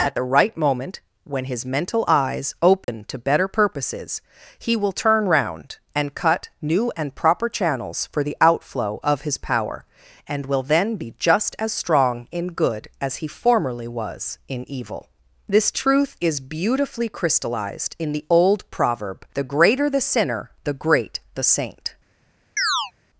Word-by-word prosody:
At 140 - 0
the - - -1
right 135 - +4
moment, 140 +1 -1 0.2
when 135 -3 -4
his 130 -2 -5
mental 170 - -1
eyes 135 0 +2
open 175 - +3
to 130 - -7
better 150 +10 +2
purposes, 220 - -1 0.4
he 230 -1 0
will 205 -2 -1
turn 220 +1 +3
round 80 - 0
and 145 -1 -2
cut 165 -1 +1
new 180 +11 0
and 150 -4 -6
proper 175 +9 +2
channels 165 - -2
for 150 - 0
the 145 +1 -5
outflow 125 -10 +2
of 145 -1 +1
his 150 -3 -1
power, 115 -4 -3 0.4
and 145 -1 -5
will 135 -1 -1
then 170 - +2
be 115 - -9
just 165 - +3
as 220 0 -1
strong 125 -6 +1
in 175 +1 -5
good 110 -9 -1
as 135 -1 -2
he 155 - -6
formerly 140 - 0
was 115 -2 -6
in 125 -2 -6
evil. 130 -3 -9 0.4
This 210 +1 +5
truth 275 +1 +2
is 165 -4 +1
beautifully 230 - -2
crystallized 120 - -1
in 155 -2 -3
the 150 0 -5
old 185 +4 +4
proverb, 105 -5 -2
"The 140 - -2
greater 170 - +4
the 275 -1 +1
sinner, 235 -5 +1
the 145 -1 -3
great 160 +4 +1 0.2
the - - -5
saint". - - +3
150 Hz, 155 wpm, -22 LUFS, 130-200 Hz, 0.4 s, This